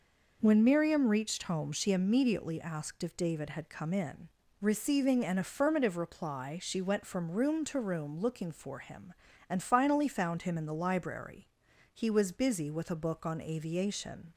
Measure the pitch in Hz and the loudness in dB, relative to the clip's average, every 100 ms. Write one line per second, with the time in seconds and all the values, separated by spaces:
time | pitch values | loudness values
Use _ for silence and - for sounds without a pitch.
0 | _ _ _ _ 214 214 233 294 311 302 | _ _ _ _ 6 8 8 8 6 4
1 | 247 208 220 - - 160 143 151 - 185 | 4 4 0 -6 -2 -2 -2 -2 0 2
2 | 190 247 254 190 - 165 165 156 - - | 4 4 4 0 -2 -6 -6 -8 -8 -8
3 | 170 - 170 160 147 151 151 - 156 196 | -8 -2 -2 0 -4 -8 -10 -8 -2 -2
4 | 147 - 170 _ _ _ 202 208 - 285 | -4 -8 -18 _ _ _ 0 0 0 2
5 | 269 254 170 185 - - 285 311 240 175 | 4 2 2 -2 -2 0 2 4 2 0
6 | 165 - 160 135 131 170 - 185 185 208 | -6 -6 -6 -6 -6 -8 -6 -4 0 -2
7 | - 185 170 185 285 320 294 277 208 170 | -2 -6 -4 0 0 0 -2 -4 -2 -4
8 | 147 156 226 240 175 - 139 135 - 156 | -4 -4 -4 -4 -10 -8 -12 -12 -14 -16
9 | 196 - - - - 185 - 247 285 294 | -16 -20 -20 -20 -6 -6 2 4 6 2
10 | 285 - 175 170 180 165 156 156 180 185 | 0 0 -2 -2 -4 -4 -4 -2 0 -2
11 | 160 117 - - - _ _ _ _ - | -2 -8 -12 -16 -20 _ _ _ _ -4
12 | 226 208 196 - 262 185 147 156 160 165 | 2 2 2 0 0 0 -2 -4 -4 -4
13 | 160 160 165 160 - 160 160 170 202 - | -2 -4 -6 -6 -6 -6 -4 -2 -2 -4
14 | - - 165 | -10 -14 -16